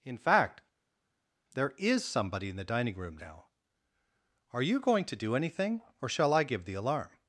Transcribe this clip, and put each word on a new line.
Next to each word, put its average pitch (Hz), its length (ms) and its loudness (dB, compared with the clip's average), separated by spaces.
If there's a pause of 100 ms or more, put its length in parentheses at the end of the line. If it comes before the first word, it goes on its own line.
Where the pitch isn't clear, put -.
In 127 140 -10
fact, 170 460 4 (920)
there 139 240 -2
is 240 260 0
somebody 98 460 -2
in 92 60 -8
the 98 80 -8
dining 117 320 -2
room 87 200 -10
now. 80 280 -18 (1080)
Are 123 100 -2
you 220 160 2
going 220 280 4
to 113 100 -8
do 110 200 0
anything, 190 460 -2 (200)
or 123 80 -4
shall 151 240 2
I 156 100 4
give 117 220 -2
the 95 100 -6
alarm?" 113 420 -4 (120)